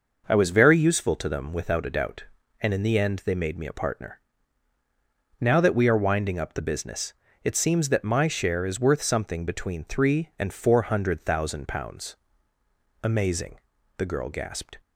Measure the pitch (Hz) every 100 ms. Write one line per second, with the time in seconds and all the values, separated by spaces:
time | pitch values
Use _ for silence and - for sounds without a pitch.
0 | _ _ - 110 90 95 135 165 156 170
1 | - 78 76 73 69 85 - 85 67 73
2 | - - - _ _ _ 110 98 107 110
3 | 101 98 - 90 80 85 78 - 73 -
4 | 58 - _ _ _ _ _ _ _ _
5 | _ _ _ _ 120 156 175 117 120 110
6 | 98 101 98 90 78 - 80 76 - -
7 | - _ _ _ 123 - 156 170 143 139
8 | 104 120 156 - 92 87 92 92 123 147
9 | - 113 104 85 85 - 101 85 - -
10 | 139 151 165 - 98 - 120 117 110 107
11 | 95 82 - 80 78 73 67 - 57 50
12 | - - _ _ _ _ _ _ _ _
13 | 113 113 95 85 - - _ _ _ -
14 | 92 78 64 76 - - - - _